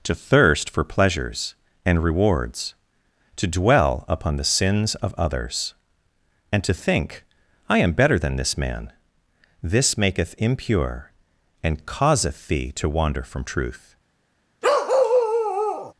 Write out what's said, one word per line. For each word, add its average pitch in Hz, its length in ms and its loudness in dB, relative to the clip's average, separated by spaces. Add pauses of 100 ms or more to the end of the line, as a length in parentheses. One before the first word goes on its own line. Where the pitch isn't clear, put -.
To 85 100 -2
thirst 113 560 4
for 78 120 -2
pleasures 73 680 -2 (320)
and 85 180 2
rewards, 82 720 0 (640)
To - 120 -2
dwell 87 600 2
upon 78 300 -2
the 71 120 -4
sins 104 460 0
of - 200 -6
others, 69 600 -4 (760)
And 101 120 0
to 95 100 0
think," - 500 -2 (460)
I 220 80 4
am 98 160 2
better 131 240 4
than 73 180 -2
this 65 220 -4
man,", 58 320 -6 (720)
This 110 380 0
maketh 95 400 0
impure 85 720 -2 (520)
and 78 220 -2
causeth 139 640 -2
thee 67 240 -2
to - 180 -4
wander 76 320 0
from 65 220 -10
Truth. - 520 -8 (2000)